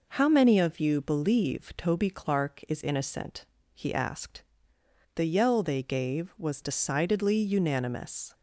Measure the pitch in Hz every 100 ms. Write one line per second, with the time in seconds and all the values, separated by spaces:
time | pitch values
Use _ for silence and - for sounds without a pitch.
0 | _ - 285 302 254 208 170 - 151 147
1 | 147 147 151 240 160 127 - - 175 170
2 | 196 - - 143 143 - - 156 139 143
3 | 135 - - - - _ _ - - -
4 | 123 - - - _ _ _ _ _ _
5 | _ - 165 180 247 240 170 139 156 131
6 | 127 143 175 - 160 143 - - - 143
7 | 170 208 202 214 208 196 165 135 123 120
8 | - - - _